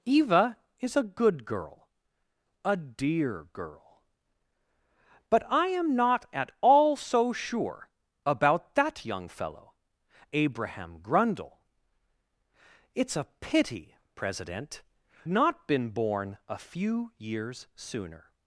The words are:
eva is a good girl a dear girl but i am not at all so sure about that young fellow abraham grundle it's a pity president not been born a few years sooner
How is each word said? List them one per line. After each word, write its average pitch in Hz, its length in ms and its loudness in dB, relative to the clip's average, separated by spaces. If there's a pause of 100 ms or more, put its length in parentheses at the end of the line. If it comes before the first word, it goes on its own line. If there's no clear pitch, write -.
eva 247 520 4 (220)
is 254 160 -6
a 277 80 4
good 190 420 0
girl 85 440 -8 (760)
a 202 100 2
dear 139 760 -4
girl - 500 -14 (1300)
but 220 180 4
i 311 200 2
am 349 280 0
not 240 380 2
at 135 180 -4 (100)
all 294 340 6
so 247 380 0
sure 165 560 -6 (360)
about 147 500 2
that 302 300 0
young 95 220 -6
fellow - 460 -10 (600)
abraham 113 680 -4
grundle 147 600 0 (1400)
it's 262 200 -2
a - 120 -4 (120)
pity 120 560 -2 (200)
president 95 680 -8 (440)
not 247 400 0
been 127 220 0
born 101 480 -2 (100)
a 104 100 -8
few 226 600 -6
years 110 580 -8
sooner 82 560 -10 (160)